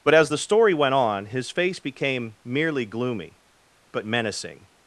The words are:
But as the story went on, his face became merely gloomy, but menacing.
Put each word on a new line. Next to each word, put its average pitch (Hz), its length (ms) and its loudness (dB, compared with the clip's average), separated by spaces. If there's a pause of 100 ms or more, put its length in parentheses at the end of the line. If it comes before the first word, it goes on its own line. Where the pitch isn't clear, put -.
But 147 100 4
as 156 160 6
the 147 100 -2
story 214 340 4
went 143 220 2
on, 107 320 2
his 123 240 -6
face 180 320 -4
became 131 640 -6
merely 139 420 -2
gloomy, 113 560 -8 (500)
but 110 140 -6
menacing. 107 640 -4 (180)